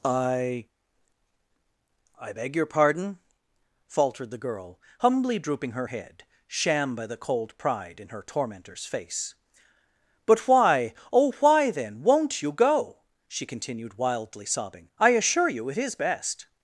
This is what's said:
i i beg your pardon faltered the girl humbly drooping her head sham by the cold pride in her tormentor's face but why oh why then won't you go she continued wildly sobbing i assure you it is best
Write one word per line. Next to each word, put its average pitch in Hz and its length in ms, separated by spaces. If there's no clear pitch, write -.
i 127 640
i 110 140
beg 123 240
your 160 100
pardon 156 540
faltered 131 460
the 120 60
girl 101 420
humbly 247 400
drooping 143 320
her 123 160
head - 400
sham 147 480
by 113 120
the 113 100
cold 117 400
pride 101 420
in 101 100
her 104 140
tormentor's 104 600
face - 500
but 220 200
why 170 460
oh 277 300
why 294 300
then 117 320
won't 277 400
you 147 100
go 262 460
she - 200
continued 113 520
wildly 113 480
sobbing 92 440
i 226 120
assure 311 380
you 123 200
it 139 80
is 247 180
best - 520